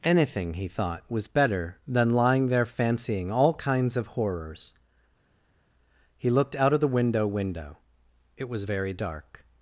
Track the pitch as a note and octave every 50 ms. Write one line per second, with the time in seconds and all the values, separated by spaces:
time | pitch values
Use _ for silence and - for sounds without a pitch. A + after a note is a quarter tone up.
0 | - E3 F3 F3+ D3+ C3 - G#2 F2 E2+ E2 F2 G2 F2+ - - G2+ F2 E2+ F2
1 | _ - A#2 A2 G#2 - _ C#3+ C#3+ B2 G2+ F2+ E2 E2+ F2+ _ _ - B2 B2
2 | A#2+ A#2 A#2 A#2+ A#2+ B2 C3 C3+ C3+ B2+ B2+ B2 A#2+ A#2+ - - A#2+ A#2 A#2 A#2
3 | - - A2 F#2+ F2+ F#2 G#2+ B2 C#3 E3 D#3+ - - C#3 C3 C3 B2+ B2 A2+ B2
4 | A2 - - B2+ A2 G2+ F#2 E2+ D#2+ D#2 D#2 - - - _ _ _ _ _ _
5 | _ _ _ _ _ _ _ _ _ _ _ _ _ _ _ _ _ _ _ _
6 | _ _ _ _ - B2 A#2+ C3+ C#3 C3+ - C#3 C3+ C#3 D3 D3 D3+ C#3 B2 B2
7 | A#2+ A#2+ A2 A2 G#2+ G#2 G2+ G#2 G2 F#2+ F2 E2 D2+ D2 D2 _ _ _ _ _
8 | _ _ _ _ _ _ _ - C3+ A#2+ B2 G#2+ G2+ G2+ G#2 F#2+ G2 G2 F#2+ F2+
9 | G#2+ F2+ D#2 D2+ - _ - - _ _ _ _